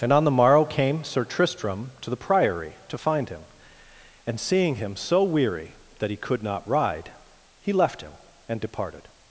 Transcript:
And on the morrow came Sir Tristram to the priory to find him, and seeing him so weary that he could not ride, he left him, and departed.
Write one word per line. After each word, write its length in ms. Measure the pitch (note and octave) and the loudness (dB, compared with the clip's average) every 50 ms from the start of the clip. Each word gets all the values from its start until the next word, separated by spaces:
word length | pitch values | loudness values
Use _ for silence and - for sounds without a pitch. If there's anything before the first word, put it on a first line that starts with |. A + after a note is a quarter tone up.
And 100 | A#2 A#2+ | 2 4
on 120 | C#3 D3 D#3 | 4 4 4
the 80 | D3+ | 4
morrow 340 | C3+ B2+ A#2+ B2+ C#3+ D3+ D#3 | 4 6 8 8 8 6 6
came 380 | D3+ - - C3+ C3+ D3 D#3+ D3+ | 4 0 0 0 0 0 -2 -6
Sir 200 | - - C3 A#2 | -4 -2 -2 -2
Tristram 680 | - - - F3+ - - - - G#2 F#2+ G2 A#2+ C3 - - | -2 0 0 0 0 0 -6 -6 -6 -6 -6 -8 -12 -14 -14
to 80 | - - | -8 -8
the 80 | A#2+ | -8
priory 560 | - - - G3 F#3+ D3+ G#2+ F2+ E2+ E2 D#2 - - - - | -8 -2 2 2 4 4 2 0 -2 -6 -10 -12 -16 -14 -12
to 80 | - | -12
find 320 | C3+ - D#3 D#3 D3+ B2 - | -4 -2 -2 0 0 -4 -6
him, 120 | F#2 D#2 E2 - - - - - - - - - - - - - - - _ | -10 -14 -16 -20 -20 -20 -20 -20 -20 -20 -20 -20 -20 -20 -20 -20 -20 -10 _
and 140 | A#2 A2+ A2 | -6 -6 -6
seeing 360 | - - F#3+ F#3+ F#3 E3 C3+ | -2 0 2 2 2 2 0
him 200 | G#2 A2 G2+ G2 | -4 -6 -6 -6
so 280 | - - - E3+ F#3 G3 | -8 -2 2 2 2 2
weary 520 | F#3+ D#3+ D3+ C3+ A2 F2+ D#2+ D#2+ - - - - - - - | 2 2 2 2 2 0 -4 -8 -12 -16 -20 -20 -20 -8 -6
that 100 | A2 G2+ | -4 -4
he 60 | G#2 | -4
could 260 | - - - C3 A2+ | -6 -4 -4 -4 -2
not 260 | G#2+ G#2+ G2+ G2 - | -2 -4 -4 -4 -4
ride, 440 | G2+ B2 D3+ C#3 G2+ E2 D#2 - - - - - - - _ _ _ _ _ | -2 -2 0 0 -2 -4 -6 -10 -16 -20 -20 -20 -20 -20 _ _ _ _ _
he 120 | - G3+ | -6 -2
left 300 | G3 F#3 F3 - - - | 2 2 2 0 0 -10
him, 120 | - D2+ - - - - _ _ _ - | -16 -18 -18 -20 -20 -20 _ _ _ -8
and 100 | A#2 A2 | -6 -6
departed. 480 | A2 A2 - - G2 E2 - D2 - - _ _ _ _ | -6 -8 -6 -6 -8 -8 -8 -16 -20 -20 _ _ _ _